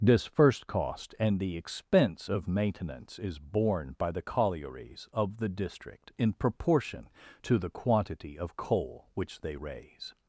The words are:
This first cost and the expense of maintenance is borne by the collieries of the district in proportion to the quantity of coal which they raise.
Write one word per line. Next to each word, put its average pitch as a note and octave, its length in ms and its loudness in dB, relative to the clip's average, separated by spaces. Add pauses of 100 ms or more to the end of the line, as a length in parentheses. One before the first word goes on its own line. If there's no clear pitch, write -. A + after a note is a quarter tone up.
This G#2+ 220 8
first - 400 4
cost - 540 -4
and G#2 200 4
the F#2 160 -2
expense - 720 2
of G2+ 200 -2
maintenance F2+ 720 -2
is F#2 180 -6
borne D#2 640 -2
by E2+ 120 0
the F2 120 -6
collieries D2+ 880 -4
of G#2+ 240 0
the A2+ 100 -2
district - 720 -6
in A2 160 2
proportion - 760 0 (360)
to A#2+ 160 4
the F2 100 -2
quantity E2 680 -2
of E2+ 180 -6
coal C#2+ 600 -4
which - 260 -6
they D#2 140 -6
raise. C#2 600 -12 (160)